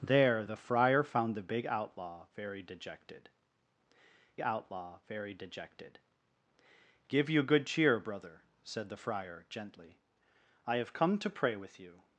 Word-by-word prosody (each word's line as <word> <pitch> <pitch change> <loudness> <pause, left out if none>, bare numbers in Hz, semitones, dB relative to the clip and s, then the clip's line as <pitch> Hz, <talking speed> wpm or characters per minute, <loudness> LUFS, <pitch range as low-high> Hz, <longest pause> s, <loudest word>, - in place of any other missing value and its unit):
There 130 -4 +6
the 110 +1 -7
friar 125 +6 +5
found 115 -6 0
the 110 - -6
big 115 +5 -3
outlaw 90 -5 -6
very 100 -2 -8
dejected 90 -1 -14 1.1
outlaw 90 -2 -5
very 105 -1 -8
dejected. 90 -1 -14 1.1
"Give 145 +3 +2
you 150 -2 +5
good 145 0 +4
cheer, 150 -7 +5
brother," 100 -3 -11 0.2
said - - -7
the - - -10
friar, 85 -4 -7
gently; 100 -7 -13 0.7
"I 120 0 0
have 120 -2 -3
come 180 +5 +3
to 210 - -2
pray 125 - 0
with 95 -1 -15
you." 90 -1 -19
110 Hz, 140 wpm, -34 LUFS, 95-135 Hz, 1.1 s, There